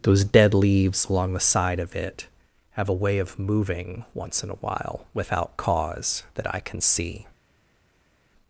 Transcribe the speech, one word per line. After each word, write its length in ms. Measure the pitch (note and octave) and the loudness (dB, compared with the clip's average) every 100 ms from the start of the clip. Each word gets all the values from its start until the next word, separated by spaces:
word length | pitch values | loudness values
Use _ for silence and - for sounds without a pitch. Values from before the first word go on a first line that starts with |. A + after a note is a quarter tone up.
Those 200 | - G2 | 6 4
dead 320 | G2+ A2+ G#2+ | 8 8 8
leaves 540 | G2+ G2+ G2 F#2+ - - | 6 4 4 2 0 -2
along 240 | F#2+ F#2 | -2 0
the 60 | F#2 | -2
side 400 | - - F2+ F2+ | 0 0 0 -2
of 140 | E2+ | -6
it 320 | F2+ F2 - - _ _ _ _ | -6 -8 -10 -18 _ _ _ _
have 140 | - G2+ | -6 -2
a 60 | |
way 240 | F#2 G2+ G2+ | 0 0 0
of 200 | F#2 - | -4 -6
moving 680 | G2 G#2+ F#2+ F2 F2+ F2+ - | -2 0 0 -4 -6 -12 -12
once 280 | - - - | -12 -8 -8
in 80 | F#2+ | -8
a 60 | F#2 | -8
while 520 | G#2 - - - - | -6 -6 -6 -10 -8
without 440 | - - F2+ E2+ - | -8 -2 -2 -4 -4
cause 680 | - E2+ D#2+ E2+ - - - - | 0 0 -2 -6 -6 -6 -8 -8
that 180 | - | -6
I 60 | F#2 | -6
can 200 | - - | -8 -4
see. 460 | - - F2 F#2+ - _ _ _ _ _ _ _ _ _ _ _ | -2 0 -4 -8 -18 _ _ _ _ _ _ _ _ _ _ _